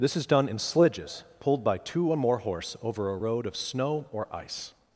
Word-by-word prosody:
This 140 +5 +2
is 155 - -1
done 140 -2 +5
in 110 - -5
sledges, 165 +8 +3 0.2
pulled 140 -3 +2
by - - +2
two 170 -1 -1
or 160 - +3
more 125 -3 +3
horse 85 -5 -5
over 105 -4 -3
a 95 - -3
road 115 +4 -2
of - - -7
snow 140 +3 -2
or 110 0 -6
ice. - - -8
130 Hz, 220 wpm, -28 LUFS, 110-150 Hz, 0.2 s, done